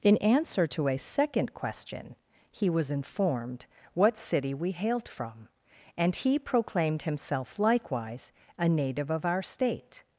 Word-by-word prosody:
In 205 Hz, 0 st, +8 dB
answer 220 Hz, -, +3 dB
to 150 Hz, -2 st, -1 dB
a 130 Hz, -1 st, +2 dB
second 285 Hz, -, 0 dB
question -, -, -7 dB, 0.3 s
he 200 Hz, -, 0 dB
was 165 Hz, -4 st, 0 dB
informed 130 Hz, -, -2 dB, 0.3 s
what 215 Hz, +5 st, +5 dB
city 135 Hz, -11 st, 0 dB
we 170 Hz, +7 st, -2 dB
hailed 220 Hz, +6 st, -2 dB
from, 115 Hz, -2 st, -10 dB, 0.5 s
and 170 Hz, +1 st, +2 dB
he 265 Hz, +1 st, +2 dB
proclaimed 185 Hz, -, 0 dB
himself 150 Hz, +1 st, -3 dB
likewise 130 Hz, -, 0 dB, 0.3 s
a 170 Hz, -1 st, +2 dB
native 145 Hz, -2 st, +1 dB
of 160 Hz, 0 st, -1 dB
our 175 Hz, +2 st, +1 dB
state. 250 Hz, +5 st, -3 dB
170 Hz, 140 wpm, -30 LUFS, 140-215 Hz, 0.5 s, In